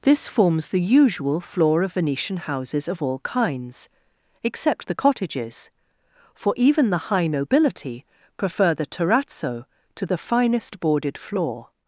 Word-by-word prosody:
This 285 +1 +5
forms 170 -8 +2
the 185 - +1
usual 180 - +4
floor 165 -2 +2
of 190 -1 -3
venetian 175 +1 -2
houses 145 -2 -3
of 175 -2 -4
all 130 -1 -2
kinds, 130 - -3 0.6
except 280 +6 +1
the - - -3
cottages, 170 - 0 0.6
for 205 - -1
even 275 0 +4
the 175 +2 -2
high 185 -4 +2
nobility 145 - 0 0.3
prefer 190 -2 +2
the 155 -2 -4
terrazzo 170 - 0 0.3
to 195 - -3
the 185 0 -1
finest 235 0 0
boarded 150 -3 0
floor. - - -5
175 Hz, 135 wpm, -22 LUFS, 145-230 Hz, 0.6 s, This